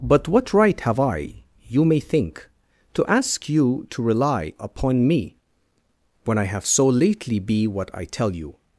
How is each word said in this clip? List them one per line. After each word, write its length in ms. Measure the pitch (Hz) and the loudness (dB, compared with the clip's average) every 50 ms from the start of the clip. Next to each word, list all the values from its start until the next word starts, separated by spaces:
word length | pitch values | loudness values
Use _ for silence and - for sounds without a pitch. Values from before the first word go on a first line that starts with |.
| 135 | 4
But 240 | 123 147 139 - | 4 2 2 4
what 240 | 160 180 240 - - | 2 0 0 2 2
right 280 | - 202 214 208 - - | 2 4 4 4 2 0
have 180 | - 120 110 127 | -2 -2 0 0
I, 440 | 139 135 92 76 73 - - - - _ _ _ _ | 0 0 0 -4 -6 -10 -12 -18 -20 _ _ _ _
you 180 | - 110 135 160 | -2 0 2 4
may 140 | 160 160 147 | 4 2 0
think, 500 | - - - 156 104 80 - - - _ _ _ _ _ _ _ _ _ _ | 0 0 0 0 0 -2 -8 -14 -20 _ _ _ _ _ _ _ _ _ _
to 100 | - - | -2 0
ask 420 | - 202 254 - - - - - | 2 2 0 0 -2 -6 -6 -6
you 400 | - 151 156 139 123 127 - - _ | -2 0 2 2 2 0 -2 -6 _
to 120 | - - | -8 -4
rely 520 | 117 113 110 113 139 147 135 101 78 78 - - | -2 0 0 2 0 0 0 -2 -4 -8 -10 -12
upon 480 | 110 110 _ - - 131 127 127 120 | -14 -14 _ -4 -2 0 2 2 2
me, 300 | 139 170 143 98 110 _ _ _ _ _ _ _ _ _ _ _ _ _ _ _ _ _ _ _ | 2 2 0 -2 -6 _ _ _ _ _ _ _ _ _ _ _ _ _ _ _ _ _ _ _
when 140 | 120 110 107 | -2 -2 -2
I 60 | 101 | -2
have 200 | 92 104 98 - | -2 -4 -6 -2
so 220 | - - - 135 | 2 2 4 4
lately 520 | 135 127 123 160 208 208 - - 127 113 101 | 4 4 4 2 2 0 -2 -4 -4 -4 -4
be 300 | 95 104 107 107 110 107 | -2 -2 0 0 0 -2
what 220 | 98 98 95 - | -2 -6 -8 -8
I 140 | - 92 90 | -10 -12 -12
tell 280 | - - - 120 104 90 | -10 -4 -4 -4 -2 -2
you. 220 | 82 78 71 - _ _ _ _ | -6 -10 -12 -14 _ _ _ _